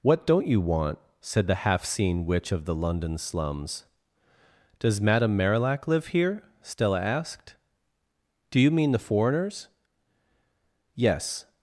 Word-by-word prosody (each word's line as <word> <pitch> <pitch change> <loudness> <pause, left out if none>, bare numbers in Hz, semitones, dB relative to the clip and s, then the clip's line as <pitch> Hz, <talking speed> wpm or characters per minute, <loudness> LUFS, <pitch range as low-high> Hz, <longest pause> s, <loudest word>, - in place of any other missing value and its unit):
"What 155 +5 +4
don't 165 +3 +4
you 120 -7 +3
want?" 80 -4 -1 0.2
said - - -1
the - - +3
half - - 0
seen 85 -3 -1
witch 90 0 -2
of 85 -6 -3
the 85 - -2
London 85 0 -3
slums. 75 -3 -6 0.9
"Does 110 -3 +1
Madame 105 0 +3
Marillac 115 +10 +1
live 160 0 +1
here?" 185 +4 0 0.2
Stella 100 -5 -1
asked. - - -5 0.9
"Do 125 - +4
you 145 +3 +7
mean 155 -4 +3
the 115 - +2
foreigners?" 145 - -1 1.3
"Yes." - - 0
105 Hz, 135 wpm, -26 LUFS, -, 1.3 s, you